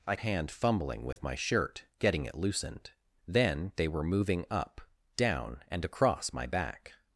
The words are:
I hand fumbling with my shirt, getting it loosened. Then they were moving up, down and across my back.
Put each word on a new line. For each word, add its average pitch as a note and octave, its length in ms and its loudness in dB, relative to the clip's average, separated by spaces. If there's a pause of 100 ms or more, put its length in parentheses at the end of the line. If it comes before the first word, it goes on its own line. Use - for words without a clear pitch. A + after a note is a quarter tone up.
I G2+ 80 2
hand F2+ 360 -2
fumbling E2+ 540 0
with - 180 -6
my C3 120 -2
shirt, - 500 0 (140)
getting E2 260 2
it - 100 -10
loosened. - 560 -4 (360)
Then F#2 480 2
they E2 120 2
were D2+ 160 0
moving F#2 460 2
up, - 320 -4 (340)
down C2+ 520 0
and E2+ 160 -2
across - 500 2
my B1 120 -4
back. - 480 -4 (220)